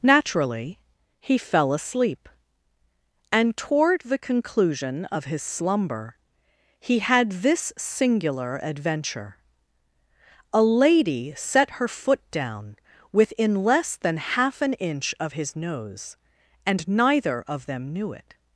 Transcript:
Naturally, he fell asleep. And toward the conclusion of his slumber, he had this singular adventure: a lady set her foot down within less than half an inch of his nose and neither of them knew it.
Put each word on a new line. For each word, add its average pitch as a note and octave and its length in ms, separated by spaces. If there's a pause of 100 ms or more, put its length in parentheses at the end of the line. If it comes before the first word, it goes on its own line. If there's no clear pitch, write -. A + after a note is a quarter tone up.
Naturally, D#3+ 760 (400)
he C4+ 180
fell D3+ 360
asleep. G#3 540 (1040)
And A3+ 240
toward D#4+ 460
the B3+ 160
conclusion F3 880
of D3+ 200
his D3 180
slumber, E3 760 (640)
he B3 200
had B3 320
this G#3+ 460
singular C#3+ 880
adventure: D3 720 (1120)
a A3 120
lady A3+ 720
set - 360
her - 160
foot - 340 (100)
down G#2+ 460 (340)
within G#3+ 520
less C4 320
than E3 220
half - 440
an C#4 120
inch D#3 460
of D#3 140
his D3 220
nose C#3 640 (480)
and F#3+ 220
neither G#3+ 600
of C#3+ 180
them C3+ 280
knew F#3 200
it. - 220 (200)